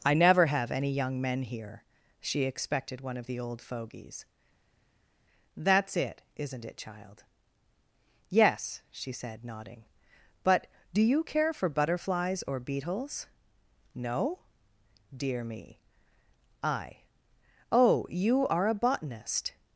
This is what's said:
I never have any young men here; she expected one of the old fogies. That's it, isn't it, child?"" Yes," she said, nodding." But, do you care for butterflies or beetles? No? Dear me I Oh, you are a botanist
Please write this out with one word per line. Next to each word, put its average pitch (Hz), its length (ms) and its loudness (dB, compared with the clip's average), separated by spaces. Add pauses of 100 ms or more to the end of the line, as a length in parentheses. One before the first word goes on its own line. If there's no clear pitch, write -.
I 147 100 4
never 175 340 8
have 135 240 0
any 139 200 0
young 131 300 -2
men 131 220 -2
here; 107 400 -10 (380)
she - 220 -2
expected 131 580 -4
one 131 160 -6
of 120 80 -8
the 123 120 -4
old 120 240 -6
fogies. 113 640 -10 (1300)
That's 190 400 2
it, 131 260 -2 (140)
isn't 127 300 -6
it, - 100 -12
child?"" 104 480 -16 (1040)
Yes," 180 600 2
she - 240 -10
said, 113 320 -10
nodding." 110 400 -12 (580)
But, - 240 4 (240)
do 208 120 4
you 277 220 4
care 311 280 0
for - 160 -2
butterflies 175 800 0
or 135 100 -2
beetles? 143 680 -6 (680)
No? 131 520 -2 (680)
Dear 127 300 -4
me 110 380 -10 (840)
I 120 360 -4 (680)
Oh, 214 400 6
you 226 380 2
are 185 220 2
a 220 40 0
botanist 156 760 -2 (240)